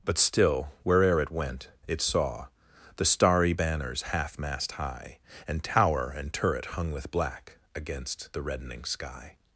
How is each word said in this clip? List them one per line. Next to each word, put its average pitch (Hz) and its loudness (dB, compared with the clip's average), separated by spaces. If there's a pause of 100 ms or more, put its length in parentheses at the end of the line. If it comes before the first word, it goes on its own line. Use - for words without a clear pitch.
But 98 0
still, 71 4 (140)
where'er 92 6
it 73 -2
went, 71 -6 (180)
it 82 -2
saw 65 0 (480)
The 98 -2
starry 90 6
banners 80 -2
half 76 -4
mast 71 -4
high, 64 -8 (280)
And 80 -4
tower 73 2
and 71 -8
turret - -2
hung 82 -4
with - -8
black - -4 (160)
Against 73 -8
the 73 -4
reddening 65 -8
sky 67 -10 (180)